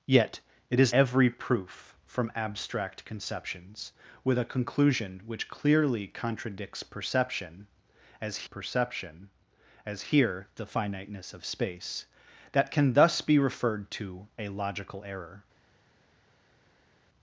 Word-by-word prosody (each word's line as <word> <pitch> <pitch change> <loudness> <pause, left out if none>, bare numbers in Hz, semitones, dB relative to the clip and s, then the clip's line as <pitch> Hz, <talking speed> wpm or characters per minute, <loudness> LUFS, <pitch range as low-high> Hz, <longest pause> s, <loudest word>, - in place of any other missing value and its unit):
Yet - - +5 0.3
it 125 - +2
is 130 -2 +7
every 130 0 +6
proof 120 -5 -4
from 120 -2 -2
abstract 110 -2 -4
conceptions, 100 -1 -7 0.3
with 130 -1 +3
a 125 - +1
conclusion 125 -6 +1
which 115 -1 -5
clearly 145 -8 +3
contradicts 105 -2 -6
perception 100 -8 -2 0.6
(as - - -5
perception 100 -8 -4 0.6
as 105 -1 -7
here 110 -10 +4
the 110 - -7
finiteness 100 -3 -5
of - - -12
space), 90 0 -4 0.4
that 135 0 +3
can 140 -5 +4
thus 165 +4 +7
be 150 -1 +6
referred 120 -6 0
to 95 -2 -8
a 105 - -4
logical 100 0 -6
error. 95 0 -10
110 Hz, 110 wpm, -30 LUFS, 100-125 Hz, 0.6 s, is